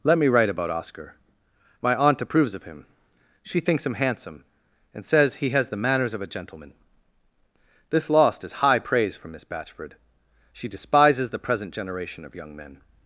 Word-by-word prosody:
Let 160 +4 +5
me 150 -3 +3
write 120 -4 +4
about 90 -3 -4
Oscar. 85 - -9 0.7
My 125 0 +2
aunt 140 +1 +3
approves 150 -10 +1
of 95 - -12
him. - - -17 0.6
She 175 - -2
thinks 165 -3 -1
him 130 -4 -3
handsome, 120 - -4 0.5
and - - -12
says 145 -4 +4
he 140 -4 -3
has 135 -2 +1
the 105 - -7
manners 125 +1 0
of 110 - -7
a 100 - -7
gentleman. 75 -4 -13 1.2
This 160 0 -1
lost 155 0 +4
is - - -11
high 135 -4 +4
praise 110 -5 -1
from 80 - -17
Miss - - -14
Batchford. - - -12 0.6
She 120 - -10
despises 130 +4 +3
the - - -6
present 105 -7 -4
generation 95 -4 -8
of - - -18
young 75 0 -14
men. 70 -2 -17
125 Hz, 180 wpm, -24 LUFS, 95-145 Hz, 1.2 s, Let